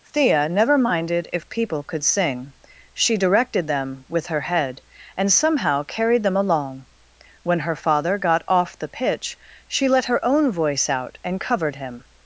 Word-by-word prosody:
Thea 200 Hz, -, +2 dB
never 220 Hz, -, +3 dB
minded 170 Hz, -7 st, 0 dB
if 175 Hz, -2 st, -4 dB
people 210 Hz, -11 st, -4 dB
could 155 Hz, 0 st, -7 dB
sing; 140 Hz, -7 st, +1 dB, 0.4 s
she 230 Hz, -2 st, +2 dB
directed 190 Hz, -2 st, +2 dB
them 135 Hz, -3 st, -4 dB
with 170 Hz, -1 st, -2 dB
her 155 Hz, -3 st, -2 dB
head 140 Hz, -7 st, -2 dB, 0.3 s
and 195 Hz, +1 st, +1 dB
somehow 245 Hz, -, +3 dB
carried 225 Hz, +8 st, 0 dB
them 195 Hz, -2 st, +1 dB
along. 145 Hz, -9 st, -1 dB, 0.6 s
When 175 Hz, 0 st, +1 dB
her 165 Hz, +1 st, -3 dB
father 160 Hz, +5 st, +1 dB
got 165 Hz, -4 st, +1 dB
off 180 Hz, -1 st, +1 dB
the -, -, -6 dB
pitch -, -, -4 dB, 0.3 s
she 270 Hz, -, +1 dB
let 260 Hz, -1 st, +3 dB
her 245 Hz, -1 st, +1 dB
own 280 Hz, +2 st, +3 dB
voice 150 Hz, -7 st, 0 dB
out 130 Hz, -1 st, -4 dB
and 185 Hz, +1 st, -4 dB
covered 165 Hz, -, -2 dB
him. 130 Hz, -3 st, -11 dB
170 Hz, 165 wpm, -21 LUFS, 145-220 Hz, 0.6 s, never